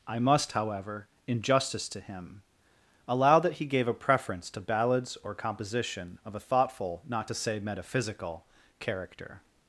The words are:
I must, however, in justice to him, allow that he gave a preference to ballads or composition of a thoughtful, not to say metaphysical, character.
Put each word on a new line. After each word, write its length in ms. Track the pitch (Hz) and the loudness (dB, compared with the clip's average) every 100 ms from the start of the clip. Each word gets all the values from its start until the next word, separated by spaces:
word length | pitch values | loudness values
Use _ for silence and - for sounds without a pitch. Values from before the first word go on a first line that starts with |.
| - | -4
I 120 | 117 | 0
must, 340 | 123 147 - | 4 4 4
however, 540 | - 110 101 98 104 - _ - | -2 -2 -4 -6 -10 -12 _ -4
in 140 | 117 | -2
justice 460 | 107 135 - 107 - | 4 4 4 -6 -6
to 100 | 101 | -10
him, 420 | - 95 87 101 _ _ _ _ _ _ - | -10 -10 -12 -16 _ _ _ _ _ _ -2
allow 320 | 127 135 160 | 4 8 8
that 140 | 175 | 6
he 120 | 156 | -2
gave 220 | 147 131 120 | 0 2 2
a 60 | |
preference 560 | 113 - 131 - 90 - | 0 4 4 2 -8 -8
to 100 | - | -10
ballads 560 | 95 110 120 127 127 - | -2 2 4 2 0 -10
or 100 | 104 | -10
composition 880 | 101 113 104 101 120 113 - 87 90 | -6 -6 -4 -4 -2 -2 -6 -12 -12
of 100 | 110 | -12
a 40 | 104 | -12
thoughtful, 640 | - 131 131 - 92 85 - | 0 2 2 0 -6 -6 -4
not 220 | 117 - | -4 -4
to 60 | |
say 260 | 117 - 107 | -4 -2 -2
metaphysical, 880 | 104 98 - 131 107 101 90 80 _ _ _ _ | -4 -6 -4 -4 -4 -6 -8 -8 _ _ _ _
character. 640 | - 95 87 - - 101 _ _ | -6 -4 -8 -12 -16 -16 _ _